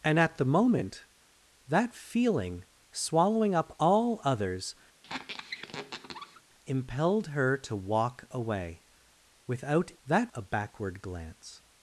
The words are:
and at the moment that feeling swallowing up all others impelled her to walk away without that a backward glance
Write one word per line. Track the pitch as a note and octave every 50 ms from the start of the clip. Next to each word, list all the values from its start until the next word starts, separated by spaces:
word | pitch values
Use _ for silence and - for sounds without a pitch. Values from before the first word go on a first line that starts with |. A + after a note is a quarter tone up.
| -
and | D#3 D3+ D#3+
at | E3 D#3+ -
the | - C#3+
moment | B2+ C#3+ F3+ A#3 B3+ G#3+ B2 F#2+ F#2+ - - - _ _ _ _ _ _ _ _ _ _ _ _
that | - C#3+ F#3 A#3+ A#3+ -
feeling | - - - - A3+ B3 A#3+ G3 C3 F#2 F2+ F2+ F2 F#2 _ _ _ _ _
swallowing | - - - - D#3+ D#3+ F3 G3+ A3 A3+ A3 G#3 F#3
up | D#3+ D#3 - - -
all | D3+ E3+ G3 G#3+ A#3 A#3+ A3+ - -
others | C#3 C3 G#2 G#2 F#2 F#2 F#2 - - - - - - _ _ _ - - C4 - - G#3+ - - - - - - - - D3 - - - - - - - - - - - - _ _ _ _ _
impelled | - C3+ C3 B2+ B2+ A#2+ C3 D#3 F3 G3+ A3 G3+ D#3
her | C#3+ D3 C3 C3 C3+ C3+
to | - - A2
walk | G2+ F#2+ F#2+ G#2+ A2 A2+ A#2+ B2 - - -
away | - B2+ A2+ A2+ G#2+ F#2+ F2+ E2 E2 - _ _ _ _ _ _ _ _ _ _ _ _ _
without | - B2 B2 - C3+ D3 E3 F3 - - _ _
that | B2+ D#3 G#3 A#3+ A#3 -
a | B2
backward | G2+ - - G#2+ G#2 - - - G#2 F#2+ F2+ G2
glance | - G2 F2+ F2 E2 D#2+ - _ - - - - _ _ _ _